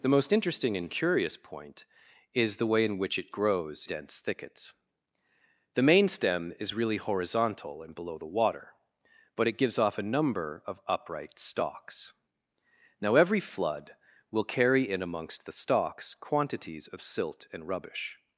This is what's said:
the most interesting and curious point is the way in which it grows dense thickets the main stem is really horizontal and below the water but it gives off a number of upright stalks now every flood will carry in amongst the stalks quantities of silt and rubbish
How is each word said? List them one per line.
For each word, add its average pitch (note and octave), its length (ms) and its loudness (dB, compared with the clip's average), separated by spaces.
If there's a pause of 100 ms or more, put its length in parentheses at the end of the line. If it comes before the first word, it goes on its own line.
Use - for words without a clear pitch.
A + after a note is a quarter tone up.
the C3 80 2
most C#3 240 6
interesting E3 460 2
and F2 120 -4
curious D3+ 460 0
point D2 500 -16 (480)
is A2+ 220 2
the A#2 120 0
way A2 180 4
in G#2 140 -2
which F#2+ 200 -2
it - 140 -10
grows F2+ 520 0
dense D2+ 340 -8
thickets - 540 -8 (1000)
the B2 120 4
main F#3 220 8
stem F2 500 0
is G2+ 160 -6
really A2 220 0
horizontal F#2+ 880 -2
and D#2+ 100 -16
below E2+ 240 -8
the D#2+ 80 -10
water F#2 480 0 (640)
but A2+ 100 2
it A2+ 100 0
gives B2+ 220 2
off G#2 180 4
a G#2 140 -4
number F#2+ 560 0
of - 220 -8
upright E2 500 -4
stalks - 760 -6 (880)
now G#2 140 2
every F3+ 240 6
flood D2+ 540 -4 (400)
will G#2+ 100 2
carry C3 400 4
in G2 180 -2
amongst E2+ 460 -6
the D#2+ 60 -8
stalks - 640 -2
quantities A#2 720 -4
of F#2 120 -12
silt - 520 -4
and E2 160 -10
rubbish - 500 -6 (180)